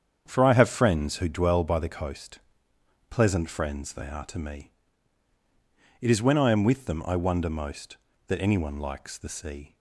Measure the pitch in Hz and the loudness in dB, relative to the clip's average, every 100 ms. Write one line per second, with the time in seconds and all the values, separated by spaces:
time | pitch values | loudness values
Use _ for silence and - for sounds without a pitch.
0 | _ _ - - 131 123 113 - 104 80 | _ _ -6 4 6 8 6 6 4 4
1 | 73 - 87 73 87 87 82 85 82 - | -2 -4 -4 0 2 2 2 -2 -2 -8
2 | 73 67 - - _ _ _ _ _ _ | -10 -10 -18 -20 _ _ _ _ _ _
3 | _ - 107 87 82 - 76 71 71 - | _ 2 2 2 -2 -4 -6 -6 -10 -12
4 | 64 76 73 90 73 71 - _ _ _ | -10 -10 -10 -10 -10 -12 -18 _ _ _
5 | _ _ _ _ _ _ _ _ _ _ | _ _ _ _ _ _ _ _ _ _
6 | 120 110 123 147 131 107 101 131 - 80 | 2 4 4 4 4 4 2 0 -4 -6
7 | - 90 90 87 82 78 73 - - - | -2 -2 0 0 -2 -4 -8 -10 -18 -20
8 | _ _ _ 92 98 101 76 71 71 69 | _ _ _ -2 0 0 -2 -6 -8 -10
9 | - - 82 - 78 71 73 _ | -14 -14 -14 -12 -12 -12 -16 _